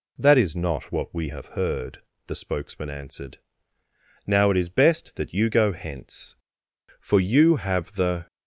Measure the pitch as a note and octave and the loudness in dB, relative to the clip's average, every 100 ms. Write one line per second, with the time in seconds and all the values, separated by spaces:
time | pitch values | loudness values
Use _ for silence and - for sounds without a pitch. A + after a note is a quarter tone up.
0 | _ - C3+ C#3+ F2+ E2+ F2 D2 - E2 | _ 0 4 4 4 0 -2 -2 -4 -6
1 | C#2+ E2+ D#2 C#2 - - F2+ C#2 C2 - | -4 -4 -4 -6 -8 -4 -2 -2 -6 -12
2 | _ _ - F#2 - D2+ - - D2+ C#2+ | _ _ -10 -10 -6 -6 -6 -10 -10 -8
3 | C#2 - C2+ - _ _ _ _ _ _ | -12 -12 -14 -14 _ _ _ _ _ _
4 | _ _ - G2+ G2+ F#2 F2 - D3 D#3+ | _ _ 0 2 4 2 0 4 2 2
5 | - - D#2 F#2+ A2+ A2+ G#2+ E2+ D#2+ C2+ | -10 -8 -6 0 0 2 0 -2 -8 -10
6 | - - - _ _ _ _ _ _ _ | -12 -14 -14 _ _ _ _ _ _ _
7 | - G2+ F#2 B2+ E3 D3 G2 F#2 F2 G2 | 0 0 4 4 4 2 0 -2 -2 -2
8 | F2+ F2 - _ | -2 -2 -8 _